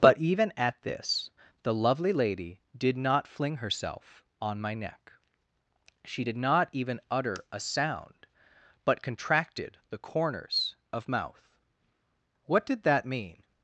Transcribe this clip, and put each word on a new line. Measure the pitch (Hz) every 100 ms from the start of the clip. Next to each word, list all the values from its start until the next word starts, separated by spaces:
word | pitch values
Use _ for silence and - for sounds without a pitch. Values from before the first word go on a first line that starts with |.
But | - 143
even | 160 185 214 -
at | 123 -
this | - - - - - _ - _
the | -
lovely | 110 117 143 180
lady | 180 113 95 85 87 _
did | 120 131 127
not | 131 139 -
fling | - 147 156
herself | 107 - 85 - - - _ _
on | 107 104
my | 107
neck. | 110 104 - - - _ _ _ _ _ _ _ _
She | - -
did | 120 117
not | 131 165 170
even | 135 123 120 _
utter | 127 127 92 -
a | 104
sound, | - - 151 104 - - - _ _ - - _ -
but | 127
contracted | - 117 - 156 165 - 78 - _
the | 107
corners | - 160 160 101 - - - - _
of | 117 120
mouth. | 123 76 - _ _ _ _ _ _ _ _ _ _ -
What | - -
did | 247
that | 160 143 127
mean? | 131 95 80 _ _